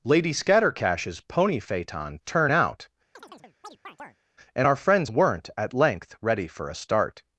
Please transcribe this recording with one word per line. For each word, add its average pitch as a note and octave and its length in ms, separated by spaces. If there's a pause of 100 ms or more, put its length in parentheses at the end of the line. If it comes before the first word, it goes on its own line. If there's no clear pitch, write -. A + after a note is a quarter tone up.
Lady D#3+ 300
Scattercash's A#2 880
pony F3 380
phaeton D#2 640
turn D#3 260
out, D3 360 (1700)
and C3 140
our C#3 100
friends F#3+ 340
weren't A2 480
at G#2+ 160
length B2 500
ready G#2 260
for D2 200
a D2+ 60
start. - 480 (160)